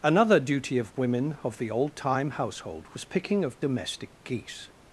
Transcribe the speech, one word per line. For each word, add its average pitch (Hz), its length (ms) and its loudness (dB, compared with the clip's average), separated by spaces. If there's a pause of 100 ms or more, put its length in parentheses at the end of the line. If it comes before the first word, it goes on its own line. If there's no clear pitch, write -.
Another 185 360 6
duty 135 400 0
of 110 180 -4
women 127 460 0
of 120 160 -4
the 117 100 -4
old 127 260 0
time 135 360 0
household 98 560 -8
was - 180 -12
picking 196 400 0
of 127 160 -6
domestic - 640 -4
geese. - 480 -8 (220)